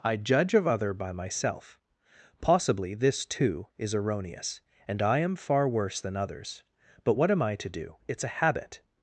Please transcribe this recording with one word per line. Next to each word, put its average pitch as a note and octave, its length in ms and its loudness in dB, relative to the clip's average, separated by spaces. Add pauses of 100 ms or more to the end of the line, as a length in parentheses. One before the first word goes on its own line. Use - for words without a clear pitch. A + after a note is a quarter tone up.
I A2+ 140 0
judge C3 360 2
of G3 140 4
other G#2+ 260 2
by F#2+ 180 -6
myself. F#2 680 -6 (640)
Possibly G2+ 540 2
this C3 300 2
too F#2 420 0 (100)
is G#2+ 160 -4
erroneous, G#2 680 -4 (260)
and G#2 140 -2
I A2+ 180 4
am F3+ 160 -2
far C#3 340 2
worse A2 320 -2
than F#2+ 160 -4
others, - 460 -6 (400)
but A#2 100 4
what C#3+ 200 4
am F3+ 120 2
I G#2+ 140 0
to - 120 -8
do? - 280 -10 (100)
it's - 160 -6
a B2+ 60 -4
habit! - 520 -2 (220)